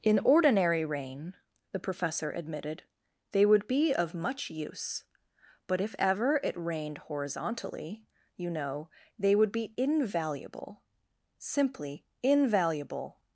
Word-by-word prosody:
"In 215 -1 +5
ordinary 205 - +6
rain," 145 +3 -6 0.4
the 190 - -3
Professor 175 -4 -2
admitted, 155 -2 -6 0.5
"they 200 +1 +6
would 210 0 +6
be 280 +3 +3
of 170 -6 0
much 180 +12 -3
use. 155 -1 -6 0.6
But 185 0 +1
if 215 +3 -3
ever 230 +10 +3
it - - -2
rained 155 -3 -4
horizontally, 160 - -6 0.3
you 175 -1 -5
know, 150 -1 -4 0.3
they 200 -1 +4
would 215 0 +5
be 225 -1 -4
invaluable 210 - -2 0.6
simply 200 - -2 0.2
invaluable!" 205 - +2
185 Hz, 115 wpm, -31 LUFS, 155-225 Hz, 0.6 s, ordinary